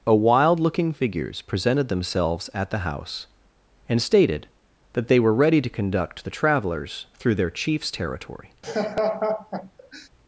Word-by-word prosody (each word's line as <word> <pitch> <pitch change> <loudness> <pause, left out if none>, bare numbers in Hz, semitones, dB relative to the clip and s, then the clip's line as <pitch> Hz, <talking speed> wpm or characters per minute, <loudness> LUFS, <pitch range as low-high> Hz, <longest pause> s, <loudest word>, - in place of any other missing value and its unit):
A 110 - +7
wild 120 +10 +5
looking 165 0 0
figures 115 - -4
presented 125 +8 0
themselves 90 -3 -2
at 95 -1 -4
the 110 - -2
house 80 -7 -7 0.6
and 115 0 +1
stated 120 - +3 0.5
that 120 -1 -3
they 130 -1 +7
were 110 -2 +4
ready 150 +5 +5
to 125 - -5
conduct 100 -6 -4
the - - -9
travelers 95 - -1
through - - 0
their 85 -2 -1
chief's 155 - -2
territory. - - -8
115 Hz, 135 wpm, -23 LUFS, 90-145 Hz, 0.6 s, A